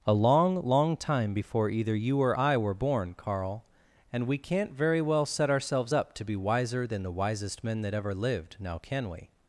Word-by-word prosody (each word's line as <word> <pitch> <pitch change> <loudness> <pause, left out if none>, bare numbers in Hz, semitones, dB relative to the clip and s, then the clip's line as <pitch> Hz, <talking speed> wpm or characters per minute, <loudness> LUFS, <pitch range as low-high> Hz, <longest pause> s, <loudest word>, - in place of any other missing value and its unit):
"A 105 - +6
long, 160 - +5
long 145 +6 +4
time 125 -9 -1
before 105 +1 -1
either 110 +1 -1
you 125 +6 +1
or 125 -1 +3
I 140 +2 +4
were 105 -4 0
born, 115 -7 -1
Carl, 100 +3 -5 0.5
and 120 0 -2
we 140 +2 +1
can't 185 +8 -2
very 160 +4 +2
well 155 -1 +2
set 150 0 0
ourselves 135 -1 +1
up 150 - +1
to 110 - -8
be 105 0 -4
wiser 120 +5 0
than 110 -5 -5
the 90 - -6
wisest 100 +1 -3
men 110 -1 -3
that 100 0 -4
ever 105 -1 -3
lived, 95 -5 -3
now 90 -4 -7
can 135 - -5
we?" - - -13
120 Hz, 210 wpm, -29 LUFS, 105-140 Hz, 0.5 s, A